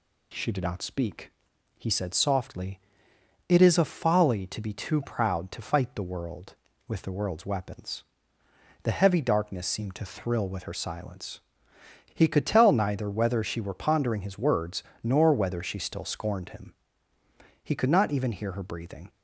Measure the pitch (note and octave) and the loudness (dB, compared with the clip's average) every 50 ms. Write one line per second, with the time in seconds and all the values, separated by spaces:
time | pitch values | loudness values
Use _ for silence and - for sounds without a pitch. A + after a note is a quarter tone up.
0 | _ _ _ _ _ _ - - - A#2 F#2+ F#2 F2 F2 F2 - - - - - | _ _ _ _ _ _ -12 -4 -4 -2 -2 0 -2 -2 -2 -4 -8 -6 -2 -2
1 | C3 G#2 - - - - _ _ _ _ _ _ _ _ _ _ - A2+ - - | -2 -2 -2 -8 -18 -20 _ _ _ _ _ _ _ _ _ _ -4 -2 -2 -2
2 | F#2+ F2+ - - - D3 C#3 C3 A#2+ - - F#2 F#2 F#2 G2 _ _ _ _ _ | -2 -2 -2 0 2 2 2 2 0 -2 -8 -6 -6 -6 -8 _ _ _ _ _
3 | _ _ _ _ _ _ _ _ _ _ F3+ E3+ F#3 F3+ E3 F3 D#3 - - - | _ _ _ _ _ _ _ _ _ _ 6 8 8 8 8 6 2 0 -4 -2
4 | - E3 E3+ F#3 F3 C#3 A#2 G2+ F#2+ F#2 - A#2 G#2+ A2 G2+ - - - D#3 D3+ | 0 4 6 6 6 4 4 0 -4 -6 -8 -6 -6 -6 -6 -6 -4 -2 -2 -2
5 | C3+ - - - A#2 G#2 F#2 E2+ F2 F#2 - - G#2+ - - D3 B2+ - _ A2+ | -2 -4 -2 0 0 2 2 0 -4 -6 -12 -14 -2 2 2 2 2 0 _ -6
6 | F#2+ F2+ F2+ F2 E2+ E2+ E2 E2+ F#2+ - - _ _ _ _ _ _ - A2 F#2+ | -6 -4 -4 -6 -6 -6 -8 -10 -14 -18 -20 _ _ _ _ _ _ -6 -6 -6
7 | - G2 F#2 G2 G#2 G2 E2 - - G2 G2+ F#2+ - - F2 - - - - - | -4 -6 -4 -2 -2 -4 -4 -6 -4 -4 -4 -4 -4 -8 -14 -14 -10 -12 -12 -12
8 | _ _ _ _ _ _ _ _ _ _ _ _ _ - - _ _ A#2 G#2+ - | _ _ _ _ _ _ _ _ _ _ _ _ _ -20 -20 _ _ -2 2 4
9 | G3 G3 F3+ E3+ B2+ A#2+ G#2+ G#2+ G#2 - G2 F2+ F2 - - - G#2+ G2 - - | 4 4 4 4 2 2 2 2 0 -2 -6 -6 -6 -6 -4 -4 -6 -8 -6 -8
10 | G#2 - - - - A#2 A#2+ A2+ G2+ F#2 F#2+ F2+ - - E2+ - - F#2 E2+ E2+ | -10 -12 -12 -8 -4 -2 0 0 0 -2 -4 -6 -8 -8 -8 -6 -6 -6 -8 -8
11 | F2 F2 F2+ F#2 - - - - _ _ _ _ _ _ _ - - - - - | -10 -14 -14 -14 -14 -14 -14 -16 _ _ _ _ _ _ _ -20 -20 -20 -20 -20
12 | _ _ _ - D#3+ D#3+ - D3 - - - A3 A#3+ G#3+ D3+ A2+ G#2 G#2 G#2 G2+ | _ _ _ 2 2 4 4 0 0 4 6 6 8 8 6 4 2 2 0 -2
13 | G#2+ G#2 G2+ G#2+ A#2 A#2 B2 A2+ G#2+ - - A#2 G2+ G2 F#2+ - - D3+ D#3+ D#3 | -4 -4 0 0 2 2 2 0 -2 -2 -4 -4 -4 -4 -6 -2 0 0 0 2
14 | C3+ B2 A2+ G#2 F#2 G2+ F#2+ - A2+ D3 C3 E2+ E2 F2 - - - - - _ | 2 0 -2 -2 -4 -8 -8 -2 0 2 2 2 -2 -4 -8 -10 -12 -12 -20 _
15 | - A#2 C3 D3 D#3+ E3 D3 G#2+ G2 F2+ F#2 F2 F2 - - G2 - - - - | -2 0 4 4 6 4 4 4 2 0 0 -4 -6 -6 -8 -8 -8 -8 -8 -8
16 | E2 - - - - G#2+ G2+ F#2+ F2 - - - F#2+ F#2+ _ _ _ _ _ _ | -8 -8 -10 -4 -4 -2 -2 -2 -6 -10 -12 -14 -16 -18 _ _ _ _ _ _
17 | _ _ _ _ _ _ _ _ - - _ _ _ - D3 - - B2+ D#3 F#3 | _ _ _ _ _ _ _ _ -20 -20 _ _ _ -6 -2 0 2 4 4 4
18 | G#3 - D3 C3 B2+ A#2+ G#2+ - G#2+ G2 E2+ G2 F#2+ - F2+ E2+ E2 F2 - D2+ | 4 2 0 -2 0 -2 -2 -2 -4 -4 -4 -6 -6 -6 -6 -8 -8 -10 -12 -14
19 | F2 - _ _ | -14 -16 _ _